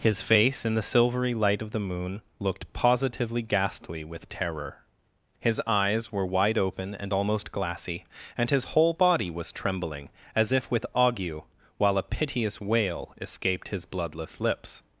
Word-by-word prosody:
His 110 -3 +3
face 115 +4 +5
in 115 - +1
the 110 - +2
silvery 125 +3 +3
light 105 -2 +2
of 110 - -6
the 105 -2 -3
moon 90 +3 -5 0.2
looked 95 -2 -4
positively 120 -1 +1
ghastly 95 -6 -1
with 80 +1 -11
terror: 80 -6 -5 0.6
his 115 -1 +2
eyes 110 +1 +2
were 100 -3 -1
wide 95 +4 +2
open 95 +1 -1
and 100 0 -5
almost 100 +2 0
glassy, - - -4 0.3
and 120 0 0
his 135 -3 +3
whole 165 +1 +5
body 175 - +4
was 85 0 -5
trembling, 80 -7 -4 0.3
as 110 +1 +3
if 130 -1 +1
with 120 -1 0
ague, 95 -11 +2 0.3
while 100 -1 +3
a - - -2
piteous 110 0 -2
wail 105 -4 0
escaped 95 -1 -1
his 95 -3 -5
bloodless 85 -4 -6
lips. - - -2
105 Hz, 160 wpm, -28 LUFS, 95-115 Hz, 0.6 s, face